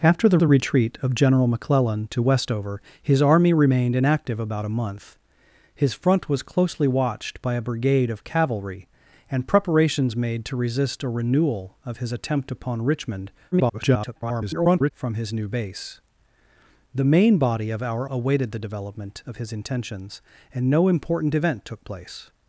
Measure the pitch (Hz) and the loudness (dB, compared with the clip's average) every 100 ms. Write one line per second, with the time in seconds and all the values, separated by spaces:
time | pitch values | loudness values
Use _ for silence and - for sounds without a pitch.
0 | 160 175 220 175 160 139 - 139 113 - | 4 4 4 4 6 4 4 2 0 -2
1 | 131 120 135 131 123 117 - 139 123 107 | -4 2 4 4 2 0 0 2 2 -2
2 | 107 - 120 131 - 107 101 101 - - | -4 -2 0 0 0 -6 -6 -10 -12 -10
3 | - 135 143 165 175 165 143 127 123 123 | 0 4 6 6 6 6 4 4 2 2
4 | 135 156 - 110 110 107 107 110 110 98 | 2 0 -2 -6 -4 -4 -4 -4 -4 -8
5 | - _ _ _ _ _ _ - 139 - | -16 _ _ _ _ _ _ -2 -2 0
6 | 180 190 - 135 - - 180 - 139 127 | 2 2 0 -4 -2 0 0 2 0 2
7 | 127 107 - - 127 120 117 117 131 135 | -2 -4 -12 -8 -4 -4 -4 -2 2 2
8 | 123 110 - 165 156 107 98 95 - _ | 0 -4 -4 -2 0 -2 -6 -10 -16 _
9 | _ _ _ 135 127 202 185 156 160 - | _ _ _ -6 2 0 4 4 4 2
10 | 127 113 120 117 110 127 120 120 135 - | 0 0 -4 -4 -6 -4 -2 0 -2 -4
11 | 131 117 117 135 165 107 95 _ - 113 | -4 -2 0 2 2 -2 -8 _ -12 -8
12 | 120 120 - 147 131 123 - 117 117 156 | -6 -6 -4 -4 -4 -8 -6 -2 -2 -2
13 | - 98 98 _ _ 180 131 110 - 120 | -4 -8 -10 _ _ 2 2 0 2 2
14 | 107 - 117 117 104 160 170 180 143 _ | 0 -8 -6 -4 -4 0 2 4 0 _
15 | 123 110 107 110 104 120 101 - - - | -6 -4 -4 -4 -4 -4 -6 -10 -14 -16
16 | _ _ _ _ _ _ _ _ _ 123 | _ _ _ _ _ _ _ _ _ -2
17 | 135 160 220 196 127 113 110 110 123 113 | 4 4 6 4 2 0 -4 -6 -4 -6
18 | 135 131 123 139 120 110 104 104 101 101 | -4 -4 0 0 -2 -6 -8 -8 -10 -10
19 | 101 - - 117 113 107 - 127 - 98 | -12 -14 -14 -12 -8 -8 -6 -6 -6 -12
20 | 98 - _ - _ 123 127 151 185 170 | -12 -18 _ -20 _ -2 2 4 4 0
21 | - 165 156 151 165 113 - 110 - 95 | 0 -2 0 0 -2 -4 -10 -16 -12 -14
22 | 90 - - _ | -14 -18 -20 _